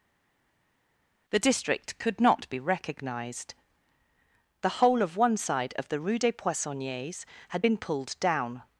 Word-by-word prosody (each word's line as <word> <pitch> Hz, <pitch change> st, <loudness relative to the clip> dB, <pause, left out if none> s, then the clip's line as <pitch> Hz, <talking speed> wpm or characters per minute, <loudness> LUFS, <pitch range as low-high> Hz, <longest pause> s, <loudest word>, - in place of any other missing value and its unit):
The 210 Hz, -, +3 dB
district 265 Hz, -2 st, +1 dB
could 230 Hz, 0 st, -2 dB
not 240 Hz, -, +5 dB
be 130 Hz, -, -5 dB
recognized. 130 Hz, -7 st, -4 dB, 1.1 s
The 190 Hz, -, 0 dB
whole 245 Hz, -2 st, +6 dB
of 185 Hz, 0 st, -1 dB
one 235 Hz, -2 st, +5 dB
side 130 Hz, -9 st, -1 dB
of 135 Hz, -, -5 dB
the 150 Hz, -2 st, -2 dB
Rue 210 Hz, +9 st, -1 dB
des 240 Hz, -1 st, +4 dB
Poissonniers 145 Hz, -, -4 dB, 0.2 s
had 175 Hz, +5 st, -1 dB
been 230 Hz, -1 st, +4 dB
pulled 145 Hz, -9 st, -5 dB
down. 125 Hz, -9 st, 0 dB
170 Hz, 135 wpm, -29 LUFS, 135-220 Hz, 1.1 s, whole